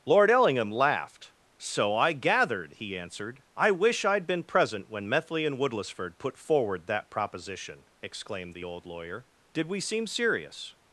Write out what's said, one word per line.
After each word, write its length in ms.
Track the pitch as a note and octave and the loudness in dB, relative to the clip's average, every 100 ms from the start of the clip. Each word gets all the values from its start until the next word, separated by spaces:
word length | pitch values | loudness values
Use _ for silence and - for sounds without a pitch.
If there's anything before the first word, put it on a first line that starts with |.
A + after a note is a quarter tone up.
Lord 280 | - F#3 G3+ | 6 6 8
Ellingham 400 | B3+ A3 C3 G#2+ | 8 6 4 0
laughed. 640 | A2 C#3+ G#2 D2+ - - _ _ _ | 2 4 2 -4 -14 -20 _ _ _
"So 360 | - - G#2 | -6 0 2
I 180 | G#2+ D3 | 4 2
gathered!" 600 | D3 D3+ A#3 A3 G2+ D#2 | 2 0 2 2 -2 -8
he 240 | - G#2+ F#2 | -12 -8 -8
answered. 460 | F2 - G#2+ C3 _ | -8 -10 -10 -12 _
"I 140 | - G3+ | 0 2
wish 340 | F3+ A3+ A3+ | 4 2 2
I'd 220 | G3+ G3+ | 0 0
been 180 | E3+ F3+ | 0 -4
present 460 | - F#3 C3+ G#2 F#2+ | 2 2 4 0 -8
when 180 | G#2+ G2+ | -8 -2
Methley 380 | C#3+ D#3+ E3 | -2 0 -2
and 140 | D#3 C3 | -2 -2
Woodlesford 580 | C#3 A2 F#2 - F2+ - | -2 -2 -8 -8 -10 -6
put 200 | C3 - | -8 -8
forward 500 | - D3+ G#2+ F#2 D#2+ | 2 2 2 -2 -2
that 240 | G#2+ - | -4 -2
proposition," 720 | A2 G#2 F#2+ F2 F#2 - D2+ _ _ | -4 -4 -6 -10 -12 -12 -16 _ _
exclaimed 540 | G2+ - - G2 F2+ | -14 -12 -10 -10 -10
the 100 | F2 | -10
old 220 | F2+ F2 | -10 -10
lawyer. 420 | F2+ E2+ E2+ G2+ - _ _ | -10 -12 -10 -12 -14 _ _
"Did 140 | D#3 D#3+ | -4 -4
we 140 | G3 | -4
seem 260 | - A3 A3+ | -4 -4 -4
serious?" 680 | - A#3 A#2 D2+ - - - _ | -2 0 0 -4 -16 -18 -20 _